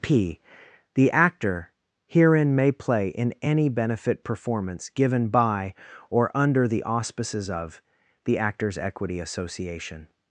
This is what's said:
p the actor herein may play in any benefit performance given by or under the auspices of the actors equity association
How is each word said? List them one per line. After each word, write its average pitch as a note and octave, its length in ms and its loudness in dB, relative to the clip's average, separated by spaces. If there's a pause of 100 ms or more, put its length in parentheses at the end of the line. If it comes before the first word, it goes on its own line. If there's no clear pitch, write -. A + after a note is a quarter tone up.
p G2+ 380 0 (560)
the C3+ 160 4
actor G#2+ 600 0 (340)
herein D#3 500 4
may C3+ 160 4
play A2+ 380 0
in A#2+ 320 -2
any D3+ 280 2
benefit A#2 540 -2
performance G#2 640 -6
given B2 400 0
by G#2 440 0 (360)
or A#2+ 260 2
under C3+ 320 2
the A2 160 -2
auspices A2+ 680 -4
of E2 320 -8 (440)
the A#2+ 120 0
actors G#2 400 -4
equity F2+ 420 -6
association E2+ 920 -10 (200)